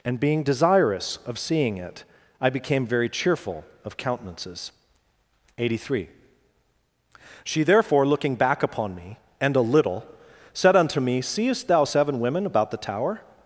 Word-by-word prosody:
And 125 0 -4
being 155 +3 +1
desirous 165 +7 +2
of 120 -1 -8
seeing 140 - -1
it, 90 -2 -13 0.4
I 130 - +3
became 130 -1 -2
very 120 0 0
cheerful 160 - -2 0.2
of - - -13
countenances. 95 -9 -7 0.9
Eighty 115 -2 -3
three - - -4 1.3
She 155 -1 -1
therefore 155 -6 +5
looking 145 -1 0
back 130 0 +1
upon 105 -5 -3
me, 90 +5 -16 0.2
and 135 0 +2
a - - +5
little, 120 -5 +2 0.5
said 185 0 +5
unto 160 -6 +4
me, 125 0 0
Seest 235 - -2
thou 170 -5 +5
seven 145 -2 +1
women 145 +12 -1
about 110 - 0
the - - -6
tower? - - -5
135 Hz, 145 wpm, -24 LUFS, 120-155 Hz, 1.3 s, therefore